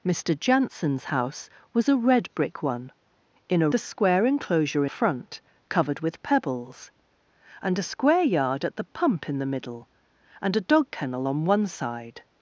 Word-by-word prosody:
Mister 180 Hz, -1 st, 0 dB
Jansen's 165 Hz, -, +1 dB
house 130 Hz, 0 st, -3 dB, 0.3 s
was 235 Hz, +2 st, +2 dB
a 280 Hz, -, +6 dB
red 250 Hz, -1 st, +4 dB
brick 150 Hz, -1 st, -3 dB
one, 130 Hz, -2 st, -3 dB, 0.6 s
in 180 Hz, -2 st, +3 dB
a 155 Hz, -, +4 dB
a 240 Hz, -, 0 dB
square 195 Hz, +2 st, +3 dB
enclosure 160 Hz, -, +1 dB
front, 155 Hz, -, -2 dB, 0.3 s
covered 145 Hz, 0 st, +1 dB
with 160 Hz, +1 st, -4 dB
pebbles, 130 Hz, -, -2 dB, 0.7 s
and 190 Hz, -1 st, -1 dB
a 200 Hz, -, -1 dB
square 310 Hz, -, +3 dB
yard 135 Hz, -, +1 dB
at -, -, -4 dB
the 215 Hz, -, -7 dB
a -, -, -35 dB
pump 265 Hz, -, 0 dB
in 140 Hz, -2 st, -3 dB
the 135 Hz, 0 st, -3 dB
middle, 120 Hz, -3 st, -8 dB, 0.5 s
and 195 Hz, 0 st, -1 dB
a 220 Hz, -, +3 dB
dog 300 Hz, +6 st, +3 dB
kennel 130 Hz, -3 st, -4 dB
on 145 Hz, +3 st, -1 dB
one 205 Hz, +3 st, +3 dB
side. 120 Hz, -9 st, -8 dB
165 Hz, 170 wpm, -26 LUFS, 135-225 Hz, 0.7 s, a